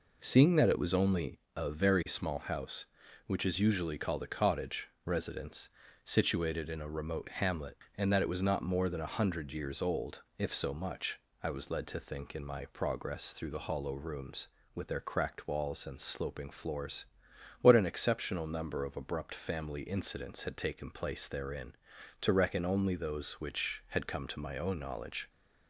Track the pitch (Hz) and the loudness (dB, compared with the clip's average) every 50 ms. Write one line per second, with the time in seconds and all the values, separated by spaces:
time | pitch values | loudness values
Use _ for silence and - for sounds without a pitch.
0 | _ _ _ _ - - - 127 139 175 175 156 120 98 - - 71 87 92 92 | _ _ _ _ 2 8 10 10 10 10 8 6 6 6 6 4 2 2 4 4
1 | 98 98 95 87 78 64 - _ _ _ _ - 82 73 76 78 95 98 95 90 | 4 4 2 2 0 -4 -6 _ _ _ _ -4 -4 -4 0 2 4 4 6 4
2 | 82 - - - - 80 73 71 - - 82 76 67 - - - - _ _ _ | 4 2 0 2 2 -2 -4 -4 -4 -4 -4 -4 -4 -6 -6 -8 -8 _ _ _
3 | - - - - _ - 101 90 - 95 82 90 104 110 104 92 85 82 78 73 | -20 -20 -20 -20 _ -2 -2 0 2 0 2 4 4 4 4 2 0 -2 -4 -2
4 | - - 80 73 - - - - 107 101 85 71 67 69 - - - - _ _ | -2 -2 -2 -2 -4 -8 -2 2 4 4 4 2 -4 -6 -6 -8 -10 -12 _ _
5 | _ - 87 82 - - - - 69 - - - - - _ - - - - _ | _ -2 0 0 0 -2 -6 -6 -8 -6 -6 -8 -8 -10 _ -20 -20 -20 -20 _
6 | _ - - 147 - - - 90 85 80 80 80 78 78 80 78 76 76 76 78 | _ 2 4 4 4 4 0 0 0 0 -2 -2 -4 -4 -6 -6 -6 -6 -4 -4
7 | 78 80 82 76 - - - - 98 92 90 80 73 69 - _ - _ _ - | -4 -2 -4 -4 -6 -8 -4 -2 0 0 0 -2 -6 -8 -12 _ -20 _ _ -2
8 | 101 98 101 98 87 - 87 90 95 98 98 - - 92 92 92 92 90 87 80 | 0 2 4 4 2 2 0 0 2 2 2 2 0 0 0 2 2 0 0 -2
9 | 80 - - - 110 98 82 85 76 69 71 78 73 69 69 - 90 90 85 64 | -4 -4 -2 0 0 0 0 -2 -6 -6 -6 -4 -4 -4 -4 -2 -2 0 0 -2
10 | 58 - - - - _ _ - 101 - - - - 71 69 78 90 92 - - | -4 -6 -10 -14 -18 _ _ -6 -4 0 0 0 0 0 -2 -4 -6 -6 -6 -4
11 | - - - - _ _ _ _ - 82 73 69 - - 82 76 78 - - 82 | -6 -6 -6 -8 _ _ _ _ -4 -4 -4 -4 -4 -2 -4 -4 -4 -4 -8 -8
12 | - - 73 69 67 - - 76 71 71 69 71 67 - _ - 92 78 67 69 | -8 -6 -8 -8 -8 -8 -8 -8 -6 -6 -6 -8 -8 -10 _ -2 0 0 0 -2
13 | - - 73 - - - - - 80 76 71 73 - - 85 73 71 69 69 69 | -4 -6 -4 0 0 -2 -2 -2 -6 -6 -6 -6 -4 -2 -4 -2 -2 -4 -4 -4
14 | 73 80 76 69 67 65 - - - - _ _ _ _ _ 90 - - 78 - | -6 -6 -6 -6 -8 -6 -6 -8 -8 -8 _ _ _ _ _ -8 -6 -4 -4 -6
15 | - - - 90 78 73 - - - - 73 73 73 71 71 - - 78 67 - | -6 -2 0 0 0 0 -4 -8 -6 -4 -2 -2 -2 -2 -4 -4 -6 -6 -4 0
16 | - - - - 85 73 - - 71 71 - - - 82 76 71 71 73 - - | 2 2 2 2 0 -4 -4 -6 -10 -8 -10 -6 -4 -4 -4 -4 -4 -4 -6 -8
17 | - - _ - _ - - - - - - _ - 123 120 113 98 85 - - | -8 -12 _ -20 _ -20 -20 -20 -20 -20 -14 _ 10 10 10 10 6 4 2 4
18 | - 120 113 - - - 98 87 80 80 80 80 82 78 71 69 69 69 - 71 | 4 4 2 0 -2 -4 -2 -2 -2 -2 -2 -4 -4 -2 -2 -2 -4 -2 -4 -8
19 | 71 - 87 80 78 - - - - - 82 80 78 76 73 73 - - 95 101 | -6 -4 -4 -4 -4 -8 -12 -8 -4 -4 -4 -4 -4 -4 -6 -6 -4 -2 -2 0
20 | - - - - 67 - - - - - 71 - - 80 71 - 80 - - - | 0 0 -2 -2 -6 -6 -8 -6 -6 -6 -6 -2 -4 -4 -4 -4 -10 -10 -6 -4
21 | - 76 78 - - - 73 71 69 69 71 71 64 58 - _ _ - - - | -4 -4 0 -2 -2 -2 -2 -4 -4 -4 -6 -6 -8 -10 -14 _ _ -20 -20 -20
22 | - - - _ - - 95 95 92 87 - 92 87 90 95 101 98 98 90 80 | -20 -20 -12 _ 2 4 6 6 4 4 2 -2 0 2 2 2 2 2 0 0
23 | 80 78 76 76 73 - - - 76 71 - - - - - - - - - - | -2 -4 -2 -2 -2 -2 -4 -2 -6 -6 -4 -4 -4 -4 -6 -8 -12 -2 -2 -2
24 | - - - 78 69 - - 76 73 69 69 67 82 95 95 76 69 67 64 55 | -2 -2 -6 -6 -6 -6 -6 -6 -6 -6 -4 -4 -2 -2 -2 -2 -4 -6 -6 -6
25 | 58 - - - - - _ _ _ _ _ _ _ | -8 -8 -8 -10 -10 -10 _ _ _ _ _ _ _